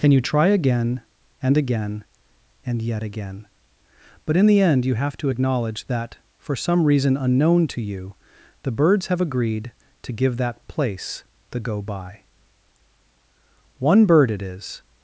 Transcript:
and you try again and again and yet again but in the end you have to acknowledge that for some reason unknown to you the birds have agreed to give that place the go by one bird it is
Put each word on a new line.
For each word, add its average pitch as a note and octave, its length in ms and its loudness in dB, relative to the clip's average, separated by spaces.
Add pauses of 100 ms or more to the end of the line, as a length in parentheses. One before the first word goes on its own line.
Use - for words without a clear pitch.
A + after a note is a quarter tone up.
and D3 80 6
you C3+ 100 6
try D3+ 260 0
again B2+ 540 0 (420)
and C3+ 140 2
again A2 460 -4 (640)
and A#2+ 160 -4
yet A2+ 220 -4
again G2+ 440 -10 (760)
but D#3 120 0
in G3+ 100 6
the G#3 140 6
end C#3+ 240 2
you B2+ 100 0
have C#3 220 -4
to C#3+ 120 -2
acknowledge B2 600 -2
that A#2 280 -6 (220)
for - 180 -6
some F3 300 0
reason C#3 320 2
unknown D3 500 2
to - 140 -8
you G2 320 -8 (480)
the C3 100 -4
birds E3 360 2
have F3 120 -2
agreed A#2 520 -2 (320)
to - 80 -8
give A#2+ 260 0
that B2 300 -4
place - 560 -6 (260)
the A#2+ 100 -6
go G#2+ 220 -4
by G2 380 -10 (1600)
one F#3 280 4
bird D3+ 240 6
it G2+ 120 -4
is F#2+ 400 -12 (220)